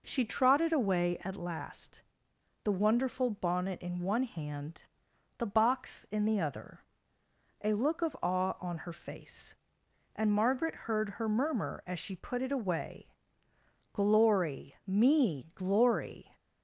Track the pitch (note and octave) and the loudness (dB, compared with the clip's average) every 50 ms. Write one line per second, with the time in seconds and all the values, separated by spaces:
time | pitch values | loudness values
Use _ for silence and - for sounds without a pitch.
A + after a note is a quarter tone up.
0 | _ - - C4+ A#3+ - - - C4+ B3+ C#4 D4+ E4 D#4+ E4+ C#4+ A3 G3 F#3 F3 | _ -4 -2 -2 -2 -2 0 2 4 4 4 4 2 2 2 2 2 2 2 2
1 | F3 F3 F3 - - F#3+ F#3 E3 E3+ F3 E3+ D#3+ C#3 - - - - - - - | 2 0 0 -2 -4 -6 -6 -4 -6 -6 -6 -6 -8 -8 -10 -12 -12 -12 -14 -20
2 | _ _ _ _ _ _ _ _ _ _ _ _ _ G#3 G3 F3+ G#3 G#3+ A3+ A#3+ | _ _ _ _ _ _ _ _ _ _ _ _ _ -2 0 2 4 4 4 4
3 | C4 B3+ - - B3+ B3 G#3+ - - F3 F3 F3+ F3+ F#3+ F#3 - - F3 F3 F3+ | 0 -2 0 0 -2 -2 0 -2 -2 0 0 0 0 -2 -4 -4 -4 -6 -4 -2
4 | F3 F#3 G#3 B3 C4 A3+ - E3 D3 D3 D3 C#3+ C#3+ D3+ E3 - - _ _ _ | -2 0 0 0 -2 -4 -4 -6 -6 -4 -4 -6 -6 -8 -10 -12 -20 _ _ _
5 | _ _ _ _ _ _ _ - A#3+ G#3 - A3 A3 A#3+ A#3+ - - - - - | _ _ _ _ _ _ _ -6 -6 0 2 4 4 4 2 -2 -6 -12 -10 -10
6 | - _ G3+ G#3+ G#3 A3 A3 G#3 E3+ D3 - - - - - - _ _ _ _ | -8 _ -2 0 0 2 2 0 0 -2 -4 -6 -14 -14 -18 -20 _ _ _ _
7 | _ _ _ _ _ _ _ _ _ _ _ _ - G#3+ G#3+ G3+ B3 D4 E4 - | _ _ _ _ _ _ _ _ _ _ _ _ -2 0 0 2 2 0 0 0
8 | F4 D#4 - - - F3+ F#3 F#3 F#3 F#3+ - - F#3 F3+ E3+ D#3+ - E3+ E3 - | -2 -2 -2 -2 -2 0 0 0 0 0 -2 -4 -6 -6 -6 -6 -6 -8 -10 -10
9 | - - - - - - - - - - - _ _ _ _ _ _ _ _ _ | -10 -12 -12 -12 -12 -12 -12 -10 -10 -12 -14 _ _ _ _ _ _ _ _ _
10 | _ _ _ - A3 G#3 G#3 G#3 G#3+ B3 C4+ B3+ E4 D#4+ - - - - A3 G#3+ | _ _ _ 0 2 2 4 4 4 2 2 0 -2 -4 -4 -6 -4 -2 0 0
11 | G#3+ G3+ F#3+ - A3+ G#3+ G#3+ A3 C4+ D#4+ D4+ G#3+ D#3+ C#3 D#3 - _ - F3+ E3+ | 0 -2 -4 -4 -2 0 0 0 0 0 0 -2 -2 -2 -4 -8 _ -8 -6 -6
12 | - - F#3+ - - - B3+ B3 C4 B3 C#4 C4 G#3 F#3 E3+ D3+ C#3 - - - | -6 -8 -10 -10 -6 -6 -4 -4 -2 -2 -2 -2 0 -2 -2 -2 -4 -6 -10 -14
13 | - - _ _ _ _ _ _ _ _ _ _ _ _ _ _ _ _ _ - | -18 -20 _ _ _ _ _ _ _ _ _ _ _ _ _ _ _ _ _ 0
14 | G3+ G#3 G#3+ G#3+ A3+ A3 G#3 F#3+ F3 D#3 C#3 C#3 C#3+ C#3 - _ _ - F#3+ G3+ | 2 4 6 6 6 6 6 4 2 0 -2 -8 -10 -16 -20 _ _ 0 2 6
15 | A#3 C4 D#4 D#4 C4+ G3 D3+ C3+ - - _ - F#3 F#3 G3 G#3+ A#3+ B3 A3 D#3+ | 6 6 6 6 4 2 2 -2 -8 -14 _ -6 -2 2 4 4 4 4 4 0
16 | A2 - G2+ - - - - _ _ _ _ _ | -2 -6 -10 -12 -16 -20 -20 _ _ _ _ _